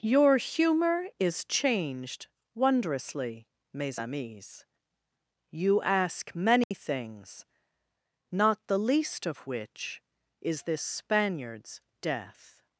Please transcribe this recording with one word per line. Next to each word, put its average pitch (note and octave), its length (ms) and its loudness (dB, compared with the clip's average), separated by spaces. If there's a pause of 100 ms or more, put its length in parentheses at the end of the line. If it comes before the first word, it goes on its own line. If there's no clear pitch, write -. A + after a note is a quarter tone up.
"Your C4+ 340 6
humor E4+ 720 2 (100)
is F3 260 0
changed D3+ 800 -2 (300)
wondrously, D3+ 920 0 (260)
mes C#3 260 -4
amis. A#2 680 -8 (840)
You G3 320 2
ask F#3 540 -2
many A3 400 2
things, A2 720 -8 (840)
not G#3 360 2
the G3 100 2
least C4 480 0
of - 220 -6
which - 560 -8 (360)
is D#3+ 260 -4
this D#3+ 180 -2
Spaniard's D#3+ 1000 -4 (220)
death. A#2 600 -6 (180)